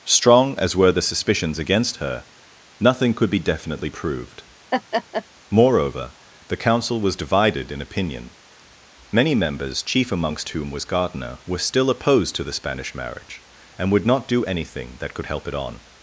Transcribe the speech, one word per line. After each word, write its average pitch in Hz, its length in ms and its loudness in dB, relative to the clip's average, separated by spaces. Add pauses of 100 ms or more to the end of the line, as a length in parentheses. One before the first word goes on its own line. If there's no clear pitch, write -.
Strong 127 520 6
as 87 180 0
were 92 160 8
the 87 100 2
suspicions 85 580 -2
against 92 380 0
her, 64 280 -6 (540)
nothing 123 340 4
could 113 160 2
be 98 100 2
definitely 78 500 -2
proved. 67 560 -6 (1080)
Moreover, 73 640 2 (360)
the 92 80 -4
Council 117 440 0
was 95 160 0
divided 87 560 0
in 71 80 -8
opinion. 69 500 -6 (800)
Many 139 240 4
members, 71 480 -2
chief - 300 0
amongst 80 380 -4
whom 73 200 -6
was 69 140 -8
Gardiner, 69 640 -4
were 90 120 -4
still 131 320 0
opposed 123 460 2
to 73 80 -6
the 69 80 -6
Spanish 65 420 -8
marriage, - 480 -12 (360)
and 95 120 0
would 98 160 4
not 120 220 2
do 120 160 2
anything 69 560 -6
that 73 140 -8
could 80 120 -8
help 76 220 -6
it 71 80 -6
on. 62 260 -8 (220)